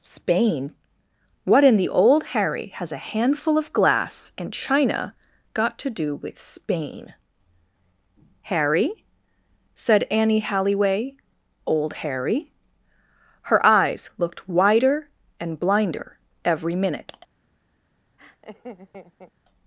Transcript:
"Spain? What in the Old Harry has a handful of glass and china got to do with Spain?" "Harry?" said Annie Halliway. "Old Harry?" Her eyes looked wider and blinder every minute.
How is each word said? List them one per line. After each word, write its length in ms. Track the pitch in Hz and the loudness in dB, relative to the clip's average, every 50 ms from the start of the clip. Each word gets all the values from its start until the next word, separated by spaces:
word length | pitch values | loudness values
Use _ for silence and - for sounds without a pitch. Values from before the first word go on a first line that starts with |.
"Spain? 720 | - - - - _ - 170 185 233 226 165 131 135 143 - _ _ _ _ _ _ _ _ _ _ _ _ _ _ | -12 -10 -12 -8 _ 0 2 2 2 2 0 -2 -4 -8 -10 _ _ _ _ _ _ _ _ _ _ _ _ _ _
What 200 | - 214 269 285 | 4 4 6 8
in 140 | 269 226 | 6 6
the 100 | 196 185 - | 6 2 2
Old 340 | - 170 196 233 285 311 294 | 2 4 6 6 4 4 2
Harry 400 | - - 247 185 160 143 - - - - | -2 -2 -2 -2 -2 -4 -6 -10 -10 -10
has 160 | - 180 156 | -10 -8 -8
a 60 | 147 | -8
handful 600 | 139 - - - 214 233 254 285 - - 320 302 | -10 -12 -6 -4 0 0 0 0 0 0 0 0
of 140 | 311 302 - | 0 0 0
glass 600 | - - 190 151 127 117 90 - - - - - _ | 0 4 4 4 4 2 -2 -6 -8 -12 -14 -14 _
and 140 | - 175 165 | -10 -10 -8
china 640 | 208 - - - 269 294 294 214 - - - - _ _ _ _ _ _ _ _ _ | -8 -10 -4 -2 0 2 2 0 0 -4 -6 -10 _ _ _ _ _ _ _ _ _
got 240 | - 220 - - - | -2 -2 -2 -4 -6
to 100 | - - | -8 -8
do 260 | 220 175 156 147 147 | -6 -4 -4 -4 -4
with 260 | 139 139 - - - | -6 -8 -12 -12 -10
Spain?" 720 | - - - - _ - 185 165 156 - - 95 - - - _ _ _ _ _ _ _ _ _ _ _ _ _ _ _ _ _ _ _ _ _ _ _ _ _ _ | -10 -10 -10 -10 _ -4 -4 -4 -4 -8 -10 -14 -16 -18 -20 _ _ _ _ _ _ _ _ _ _ _ _ _ _ _ _ _ _ _ _ _ _ _ _ _ _
"Harry?" 640 | - 196 160 147 147 151 170 226 339 453 _ _ _ _ _ _ _ _ _ _ _ _ _ _ _ _ | -4 -2 0 2 2 2 2 2 0 -4 _ _ _ _ _ _ _ _ _ _ _ _ _ _ _ _
said 280 | - - - 214 202 202 - | -6 2 2 2 2 2 0
Annie 300 | 214 220 220 220 220 220 | 0 0 2 2 2 0
Halliway. 760 | 214 - 208 190 190 202 202 196 202 196 190 208 247 277 269 _ _ _ _ _ _ _ _ _ _ | 0 -2 -4 0 0 0 0 2 2 0 0 -2 -4 -8 -10 _ _ _ _ _ _ _ _ _ _
"Old 280 | - 160 156 147 151 - | -2 0 0 0 -4 -6
Harry?" 560 | - - 151 131 131 127 147 214 294 - _ _ _ _ _ _ _ _ _ _ _ _ _ _ _ _ _ _ _ _ | -6 -6 -6 -4 -4 -2 -2 -2 -2 -4 _ _ _ _ _ _ _ _ _ _ _ _ _ _ _ _ _ _ _ _
Her 220 | - 226 - - | 2 2 4 6
eyes 440 | 214 220 202 170 139 - - - - _ | 4 4 4 2 0 -2 -6 -10 -14 _
looked 300 | - 175 175 - - - | -4 -4 -4 -4 -14 -10
wider 600 | 185 175 175 190 202 214 226 254 262 285 302 302 _ _ _ _ _ _ _ | -2 0 2 4 4 4 4 2 2 0 -2 -6 _ _ _ _ _ _ _
and 200 | 180 170 160 143 | -8 -8 -6 -4
blinder 580 | 170 180 202 214 214 185 - - - - - _ _ _ _ _ _ | 0 0 2 2 0 -2 -4 -6 -10 -14 -18 _ _ _ _ _ _
every 320 | 175 165 151 156 170 170 | -2 -2 0 -2 -4 -2
minute. 420 | 185 196 185 147 - - - - _ - _ _ _ _ _ _ _ _ _ _ _ _ _ _ _ _ _ _ _ - - _ _ _ - 196 _ _ 247 208 175 196 _ - 196 170 175 _ _ 185 - _ _ _ _ _ _ _ | -2 -2 -2 -4 -6 -10 -16 -20 _ -20 _ _ _ _ _ _ _ _ _ _ _ _ _ _ _ _ _ _ _ -20 -20 _ _ _ -20 -20 _ _ -18 -18 -18 -20 _ -20 -20 -20 -20 _ _ -20 -20 _ _ _ _ _ _ _